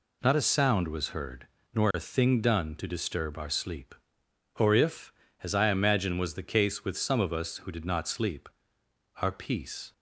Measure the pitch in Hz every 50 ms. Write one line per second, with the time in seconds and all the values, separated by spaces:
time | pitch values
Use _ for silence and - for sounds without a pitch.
0 | _ _ _ _ - 127 143 151 127 - - - 143 135 113 95 90 80 76 78
1 | 76 - - 82 71 65 65 69 - _ _ _ _ _ - 110 107 104 - 85
2 | - - - - 123 127 131 117 107 120 110 98 82 78 78 - - 85 90 82
3 | - - - 87 80 78 71 76 78 73 - - - 95 85 71 67 _ - _
4 | _ _ _ _ _ _ _ _ _ _ _ - 117 107 104 113 147 165 - -
5 | - - _ _ _ _ _ _ - 90 95 101 107 107 98 95 101 104 104 98
6 | 90 95 87 90 92 85 78 - 87 - - 110 101 104 - - - 95 92 -
7 | - - 139 120 101 82 82 80 82 - - - - 98 82 85 80 90 90 82
8 | 80 - - - 113 101 78 71 _ - _ _ _ _ _ _ _ _ _ _
9 | _ _ _ - - 95 92 - - - 127 90 - - - - - - _ _